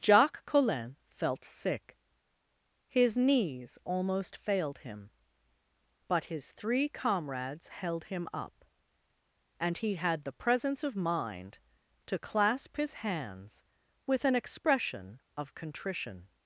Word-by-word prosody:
Jacques 215 +8 +8
Collin 140 - +3
felt - - -2
sick, - - -4 0.9
his 245 -3 +5
knees 225 - +3
almost 185 +1 -1
failed 180 -9 -1
him; 105 -4 -12 1.0
but - - +2
his 155 -5 -5
three 250 +7 +1
comrades 145 - -2
held 165 -3 -4
him 175 -3 -5
up, - - -8 0.9
and 170 0 0
he 215 -3 -1
had 165 -3 0
the 140 - -6
presence 265 - +1
of 285 -5 -2
mind 115 - -2 0.5
to - - -1
clasp 215 +7 +1
his 295 0 -1
hands 110 - -6 0.4
with 265 +1 +2
an 265 -2 +6
expression 225 - +1 0.2
of 145 -2 -6
contrition. 145 - -6
180 Hz, 115 wpm, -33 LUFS, -, 1.0 s, Jacques